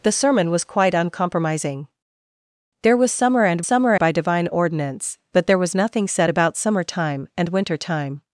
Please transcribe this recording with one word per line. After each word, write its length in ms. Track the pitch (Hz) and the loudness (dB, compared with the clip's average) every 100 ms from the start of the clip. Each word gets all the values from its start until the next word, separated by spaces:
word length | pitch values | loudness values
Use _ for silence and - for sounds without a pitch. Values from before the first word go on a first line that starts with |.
The 80 | 214 | 0
sermon 380 | 208 277 254 170 | 2 2 2 2
was 140 | 170 | -2
quite 320 | - 214 190 | -2 0 2
uncompromising. 920 | 175 170 - 180 175 160 156 151 139 147 _ _ _ _ _ _ _ _ _ | 2 -2 -2 -2 -2 -2 -4 -6 -8 -14 _ _ _ _ _ _ _ _ _
There 160 | 220 240 | 2 4
was 140 | 247 | 2
summer 340 | - 247 254 | 2 0 4
and 160 | 202 170 | 2 0
summer, 340 | 170 247 254 | 0 2 4
by 180 | 196 165 | 4 2
Divine 340 | 165 160 175 170 | 2 0 0 0
ordinance, 680 | 165 170 160 143 135 - - _ | 0 0 0 -4 -6 -10 -12 _
but 140 | 185 175 | 0 2
there 120 | 190 | 0
was 160 | 180 | 0
nothing 320 | 185 202 226 196 | 0 -2 -2 -2
said 240 | - 170 | 0 0
about 300 | 165 165 - | 2 0 0
summer 260 | 214 208 | -2 -2
time 440 | 170 - 160 139 131 - | -2 -4 -4 -4 -8 -4
and 120 | 170 | -2
winter 280 | 190 196 160 | -2 -2 -4
time. 460 | - 160 139 143 _ | -4 -6 -6 -10 _